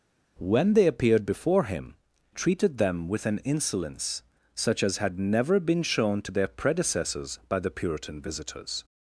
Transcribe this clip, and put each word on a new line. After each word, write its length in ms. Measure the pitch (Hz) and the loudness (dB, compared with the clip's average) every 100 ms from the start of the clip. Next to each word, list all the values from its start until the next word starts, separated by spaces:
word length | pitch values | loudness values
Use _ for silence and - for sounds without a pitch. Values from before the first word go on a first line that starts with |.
| _ _ _ - | _ _ _ -8
When 340 | 85 113 190 | 0 2 6
they 120 | 220 175 | 6 4
appeared 380 | 127 120 110 | 4 4 4
before 400 | 101 95 160 190 | 4 -2 2 2
him 300 | 113 82 62 - _ _ _ | 2 -4 -8 -18 _ _ _
treated 480 | - 165 185 202 123 | -2 0 2 0 2
them 300 | 98 87 82 | 0 0 -2
with 180 | 107 110 | -2 -2
an 120 | 107 | -2
insolence 800 | 131 151 - 101 80 65 - - _ _ _ | -2 -2 0 -2 -4 -6 -8 -8 _ _ _
such 300 | - - 107 | -4 0 2
as 140 | 104 - | 0 0
had 200 | 101 90 | -4 -2
never 400 | 98 110 135 196 | 0 2 2 0
been 240 | 160 170 | 2 0
shown 400 | 160 - 107 104 | 0 0 0 0
to 100 | 101 | -2
their 180 | 98 98 | -2 -2
predecessors 880 | - 131 170 - 87 80 73 69 - _ | -2 -2 0 -2 -2 -4 -6 -8 -12 _
by 120 | 98 | -2
the 100 | 90 | -2
Puritan 500 | - 92 76 - 76 | -4 -4 -4 -6 -10
visitors. 640 | 76 78 73 - - - - _ | -8 -8 -10 -12 -10 -12 -12 _